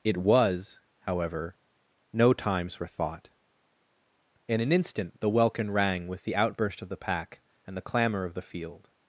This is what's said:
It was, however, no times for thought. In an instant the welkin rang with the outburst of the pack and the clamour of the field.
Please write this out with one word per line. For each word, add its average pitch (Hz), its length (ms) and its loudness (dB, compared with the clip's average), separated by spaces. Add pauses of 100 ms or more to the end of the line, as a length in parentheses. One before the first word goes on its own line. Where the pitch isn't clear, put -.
It 104 140 2
was, 95 600 4 (200)
however, 85 580 -4 (540)
no 120 220 6
times 90 400 -2
for 87 140 -8
thought. 82 420 -6 (1160)
In 113 140 0
an 127 100 0
instant 165 480 -2
the 107 100 0
welkin 113 420 2
rang 95 360 0
with 92 160 -8
the 110 120 -4
outburst 104 460 0
of 95 80 -12
the 92 80 -8
pack - 440 -6 (260)
and 95 80 -12
the 92 60 -4
clamour 113 420 0
of 87 100 -6
the 90 80 -6
field. 82 480 -12 (180)